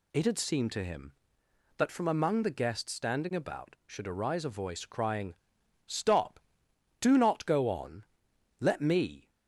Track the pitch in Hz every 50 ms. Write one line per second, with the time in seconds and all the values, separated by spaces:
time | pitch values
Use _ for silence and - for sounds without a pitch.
0 | _ _ - 143 165 233 214 - - - 165 143 120 110 - 110 95 87 82 71
1 | 69 71 _ _ _ _ _ _ _ _ _ _ _ _ _ - 160 - - -
2 | 175 165 160 156 156 165 208 226 214 175 135 - 123 120 113 - - - - -
3 | - 117 123 139 156 180 185 175 135 - 71 65 64 - - _ _ _ - -
4 | 101 98 90 92 107 127 165 175 156 143 104 101 98 92 87 - - _ - -
5 | 113 110 110 104 101 92 85 _ _ _ _ _ _ _ _ _ _ - - -
6 | - 220 214 160 95 - _ - _ _ _ _ _ _ _ _ _ _ _ _
7 | - 247 269 269 240 220 - - - - 156 143 131 117 95 76 65 67 78 101
8 | - _ _ _ _ _ _ _ _ _ _ _ 127 135 - - 147 151 170 185
9 | 139 82 71 69 _ _ _ _ _